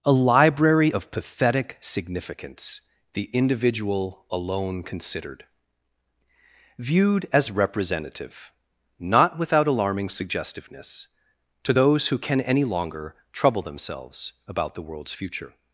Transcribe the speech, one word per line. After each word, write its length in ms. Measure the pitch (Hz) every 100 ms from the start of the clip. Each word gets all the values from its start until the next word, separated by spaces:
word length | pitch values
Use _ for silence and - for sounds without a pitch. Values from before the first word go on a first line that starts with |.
A 80 | -
library 800 | 131 127 123 156 143 156 160 156
of 220 | 101 -
pathetic 640 | - - - 123 131 123 -
significance, 960 | - - 87 90 - 73 69 69 - - _ _ _
the 140 | - 101
individual 920 | 123 131 123 120 110 104 98 95 - _
alone 500 | 92 90 95 95 92
considered. 600 | 87 92 - 78 73 67 - _ _ _ _ _ _ _ _ _ _ _ _ -
Viewed 500 | 123 170 202 202 -
as 180 | 143 139
representative, 1000 | 98 98 107 92 85 71 - 65 - - _ _ _ _ _
not 400 | 87 113 165 160
without 300 | 165 156 151
alarming 420 | 123 98 101 98
suggestiveness 1000 | - 95 90 78 - - - - - - _ _ _ _ _
to 80 | -
those 380 | 131 135 151 -
who 100 | 127
can 240 | - 135
any 200 | 127 135
longer 520 | 135 90 85 78 76 _ _
trouble 300 | - 135 110
themselves 720 | 82 71 - 71 64 - - _ -
about 280 | 87 78
the 80 | -
world's 300 | 78 78 73
future. 420 | - 95 - 67 _ _